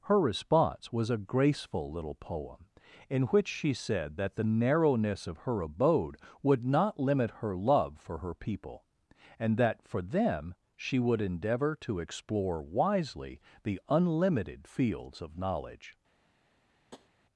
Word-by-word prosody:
Her 205 0 +5
response 160 -4 +2
was 115 0 -1
a 120 - +2
graceful 130 - 0
little 80 -3 -7
poem, - - -10 0.4
in 130 -1 +2
which 205 +9 +4
she 155 - -1
said 75 - -3
that 100 -1 -3
the 110 - -2
narrowness 115 - +3
of 85 -3 -9
her - - -2
abode 75 -1 +2 0.2
would 135 -4 +4
not 150 +9 +3
limit 135 -4 +2
her 105 -4 -5
love 90 - +3
for 85 +1 -9
her 85 0 -7
people, 80 - -9 0.5
and 110 -1 +1
that 120 -3 +2
for - - -5
them 90 -1 -1 0.2
she 130 - -1
would 120 -2 +3
endeavor 110 - -1
to 90 - -5
explore 90 0 -3
wisely 100 - -1 0.2
the 100 -3 -3
unlimited 165 +2 +2
fields 65 +1 -3
of 80 -2 -12
knowledge. 95 0 -6
110 Hz, 140 wpm, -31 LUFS, 90-140 Hz, 0.5 s, Her